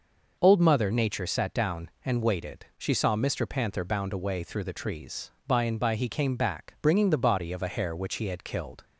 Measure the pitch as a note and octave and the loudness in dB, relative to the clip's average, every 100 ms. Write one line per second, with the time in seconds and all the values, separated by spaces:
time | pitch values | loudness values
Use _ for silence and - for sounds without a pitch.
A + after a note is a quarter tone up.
0 | _ _ _ _ F#3 G3 E3+ C#3 G2+ A#2 | _ _ _ _ 6 8 6 4 4 2
1 | A2 - - - F#2+ - G2+ E2+ E2 _ | 0 -2 -4 -2 -2 -2 -2 -4 -8 _
2 | - B2 A2+ F#2 D2+ C2 - _ - B2+ | -2 0 2 0 -4 -14 -20 _ -2 2
3 | B2+ G#2+ C3+ - A2+ C#3 A2 G2+ F2+ G#2 | 2 2 0 -2 -4 -2 -2 -2 -2 -2
4 | G2 F#2+ F#2+ F#2 E2+ G#2+ F#2 - A2 D#2 | -2 -4 -2 -4 -4 -6 -6 -6 -6 -6
5 | C2+ - - _ - B2+ A#2 A2+ A#2 A2 | -10 -12 -14 _ -2 0 0 0 0 0
6 | B2 - C#3 B2 A2+ D#2 - _ D3 F#3+ | -2 -2 -2 0 -2 -4 -12 _ 2 4
7 | G#3 D3 A#2+ G2 E2+ F2+ F2+ - F2+ E2 | 4 4 2 2 -2 -4 -4 -2 -4 -2
8 | F#2+ - G#2+ F2+ - F#2 C#2+ - _ | -6 -4 -4 -6 -6 -6 -6 -12 _